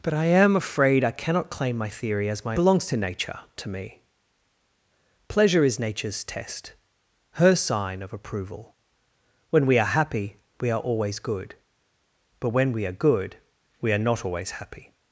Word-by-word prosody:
"But 165 - -2
I 155 +1 0
am 195 +4 +7
afraid 135 -7 +3
I 120 - +2
cannot 165 +7 -2
claim 125 -4 -3
my 110 -1 -4
theory 105 -2 -3
as 105 0 -5
my 115 +4 -3
belongs 185 +1 +4
to 130 - -2
Nature, 95 -5 -4 0.2
to - - -9
me. 95 -1 -10 1.3
Pleasure 200 -7 +5
is 130 -5 +2
Nature's 110 -2 -4
test, - - -10 0.6
her 185 +3 +6
sign 100 - -2
of 95 - -12
approval. 100 -1 -10 0.7
When 155 -4 +4
we 130 -2 +6
are - - +3
happy, 110 -10 -1 0.2
we 125 - -1
are 115 -1 0
always 110 -3 -3
good, - - -7 0.8
but 120 - -2
when 130 +2 +2
we 110 -3 -3
are 90 - -5
good, 95 - +1 0.4
we 115 -2 0
are 105 - +3
not 115 0 -1
always 90 +1 -5
happy." - - -14
115 Hz, 165 wpm, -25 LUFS, 105-150 Hz, 1.3 s, am